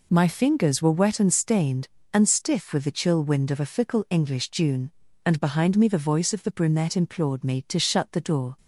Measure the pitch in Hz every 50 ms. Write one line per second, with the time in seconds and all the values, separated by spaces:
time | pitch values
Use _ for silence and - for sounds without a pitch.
0 | _ _ 180 170 180 170 - - 240 277 311 285 185 147 135 - 160 160 160 170
1 | 196 214 208 - 208 185 - - - - 233 202 156 135 131 127 135 - _ -
2 | - _ - 214 214 - - - - - 302 202 - - - 147 139 147 - -
3 | - 180 170 165 147 147 147 139 139 135 147 139 147 - - - 240 - - 226
4 | 196 _ 180 165 151 139 135 127 - - - - 170 147 135 127 127 147 _ -
5 | - - - _ _ 175 165 147 - 147 135 160 165 180 190 208 226 220 - 156
6 | 143 151 151 156 175 - - 196 - 220 - - 170 156 156 160 160 165 - 190
7 | 175 - - - 160 139 135 131 135 131 131 131 - _ - 170 - - - 190
8 | - _ - 180 - - 160 139 127 123 135 _ _